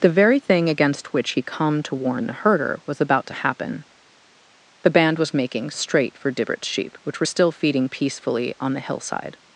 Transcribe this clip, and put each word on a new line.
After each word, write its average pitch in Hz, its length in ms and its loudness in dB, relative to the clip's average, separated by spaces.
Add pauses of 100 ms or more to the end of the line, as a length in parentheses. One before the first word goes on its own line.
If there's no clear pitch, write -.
The 185 80 6
very 208 300 6
thing 170 300 2
against 147 440 0
which 131 180 0
he 135 100 -2
come 151 420 0
to - 120 -6
warn 127 340 -2
the 131 60 -6
herder 160 520 0
was 147 140 -6
about 135 280 0
to - 60 -14
happen - 520 -4 (960)
the 175 80 6
band 160 280 4
was 160 140 0
making 123 380 -2
straight - 460 -2
for 139 140 -2
Dibert's - 360 -4
sheep, - 360 -6
which - 160 -8
were 160 80 0
still 170 260 2
feeding 135 380 0
peacefully 123 720 -4
on 135 140 -2
the 135 40 -6
hillside. - 580 -8 (180)